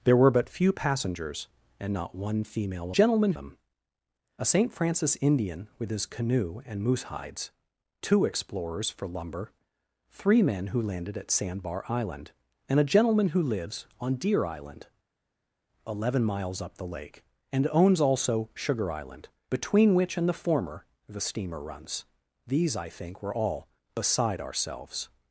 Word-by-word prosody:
There 125 -1 +7
were 135 +2 +9
but 125 -1 +2
few 190 +1 +3
passengers, 90 - -3 0.3
and 100 0 -4
not 85 -3 -5
one 105 +3 -2
female 95 -5 -5
gentleman 215 -2 +6
them: 70 - -14 0.8
a - - -4
Saint 215 +8 +5
Francis 165 -3 +1
Indian, 110 - +1
with 115 - -5
his 105 -3 -1
canoe 115 -3 -2
and 105 -4 -6
moose 125 +1 0
hides; - - -7 0.5
two - - +4
explorers 85 +6 -2
for 100 - -8
lumber; 85 -2 -8 0.6
three 210 +2 +5
men 100 - -1
who 120 - -1
landed 100 -2 -5
at - - -4
Sandbar 95 -1 -1
Island, 115 -5 -4 0.4
and 135 - +4
a 145 -1 +3
gentleman 210 -2 +6
who 180 +3 +2
lives 105 - -4
on 125 +2 -1
Deer 195 - +1
Island, 75 -3 -11 1.0
eleven 115 +4 0
miles 100 -3 -3
up 90 - -13
the 90 -1 -7
lake, - - -12 0.3
and 135 +2 +2
owns 180 +1 +6
also 125 -5 +2
Sugar 115 - -1
Island, 75 -5 -10 0.2
between 205 - +5
which 180 0 +2
and 170 0 +2
the 175 - -1
former 140 - -1 0.2
the - - -9
steamer 85 -5 -3
runs; - - -8 0.4
these, 155 +4 +1
I 85 -2 -6
think, 90 +4 -12
were 100 +3 -5
all 110 -3 -2 0.3
beside - - +2
ourselves. - - -4
110 Hz, 155 wpm, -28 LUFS, 95-150 Hz, 1.0 s, were